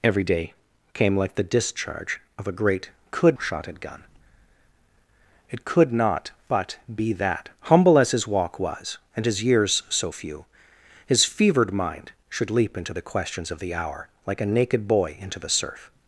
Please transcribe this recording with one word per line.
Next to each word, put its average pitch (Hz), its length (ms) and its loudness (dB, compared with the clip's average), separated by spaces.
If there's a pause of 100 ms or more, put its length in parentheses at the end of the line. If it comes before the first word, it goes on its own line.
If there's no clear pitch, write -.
Every 101 200 2
day 85 320 -2 (400)
came 101 200 2
like 95 200 -2
the 104 80 -2
discharge - 760 -4 (180)
of 104 80 -6
a 90 100 -6
great 98 320 0 (200)
could 160 300 4
shotted - 420 -8
gun. 71 220 -14 (1500)
It - 140 -10
could 156 300 4
not 113 400 0 (160)
but 98 280 -2 (160)
be 110 200 -2
that, 92 380 -4 (100)
humble 175 360 8
as 131 140 4
his 117 160 -2
walk 95 320 -2
was, 82 400 -8 (160)
and 113 100 -4
his 107 200 -2
years 113 440 2
so - 220 -4
few, 76 380 -12 (600)
his - 200 4
fevered 135 480 2
mind 82 380 -4 (180)
should 104 200 -4
leap 110 280 0
into 87 160 -8
the 87 80 -6
questions 90 500 -6
of 82 80 -10
the 87 140 -6
hour 85 340 -6 (180)
like 98 140 -4
a 107 60 -2
naked 113 420 0
boy 98 320 2
into 95 180 -10
the 85 120 -10
surf. - 420 -6 (160)